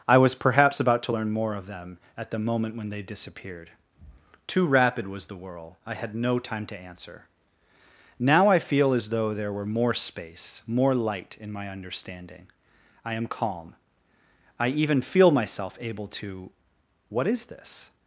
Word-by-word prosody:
I 125 - +9
was 130 0 +6
perhaps 140 +2 +5
about 120 -3 +3
to 120 - -2
learn 110 -2 -1
more 110 -1 -2
of 95 -2 -10
them 90 -3 -13 0.2
at 115 - -9
the 110 - -4
moment 110 0 -2
when 105 -2 -7
they 105 0 -7
disappeared. 85 -2 -10 0.7
Too 185 -1 +2
rapid 125 -6 +4
was 100 0 -9
the 100 - -13
whirl; 90 -1 -14
I 115 -1 -6
had 110 -2 -8
no 125 +2 0
time 110 -4 -6
to 105 -4 -11
answer. 90 -1 -13 1.0
Now 155 +10 +6
I 185 -4 +7
feel 140 -3 +2
as 115 -3 -1
though 110 -2 -1
there 105 -1 -4
were 100 0 -6
more 115 +2 0
space, 85 -2 -6
more 130 +3 +3
light 110 -6 -3
in 105 -1 -11
my 100 -1 -8
understanding. 90 -1 -10 0.6
I 115 -1 -4
am 115 +1 -3
calm. - - -6 0.9
I 120 - +2
even 150 0 +2
feel 185 +5 +7
myself 105 -8 -1
able 110 -3 -7
to... 95 -3 -10 0.6
What 125 - -1
is 240 +1 -1
this? - - -13
110 Hz, 175 wpm, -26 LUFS, 100-125 Hz, 1.0 s, I